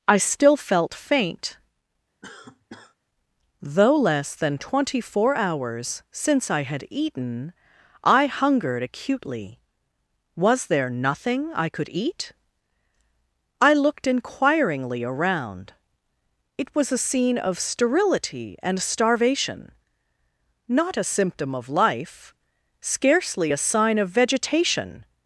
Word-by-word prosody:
I 205 - +7
still 285 +9 +5
felt 175 - 0
faint. 260 - -2 2.0
Though 200 - +4
less 155 - +1
than 150 -3 -2
twenty 270 - -2
four 225 +6 0
hours 125 - -4
since 285 -5 0
I 150 - 0
had 140 0 -7
eaten, 150 - -6 0.5
I 265 +4 +6
hungered 255 - 0
acutely. 125 - -7 0.8
Was 225 +9 +2
there 135 -3 +1
nothing 195 - -2
I 165 - -2
could 150 -1 -7
eat? 240 - -5 1.3
I 285 - +9
looked 295 -1 +1
inquiringly 250 - 0
around. 130 - -3 0.8
It 280 +2 -7
was 285 -4 +1
a 255 - +1
scene 250 +1 +1
of 185 -1 -3
sterility 235 - -1
and 185 +1 -2
starvation. 235 +6 +1 1.0
Not 320 +9 0
a - - 0
symptom 160 -9 -2
of 125 0 -9
life 185 +10 -1 0.5
scarcely 270 - +2
a 145 - 0
sign 220 +7 +2
of 200 -3 0
vegetation! 265 - +1
210 Hz, 105 wpm, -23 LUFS, -, 2.0 s, I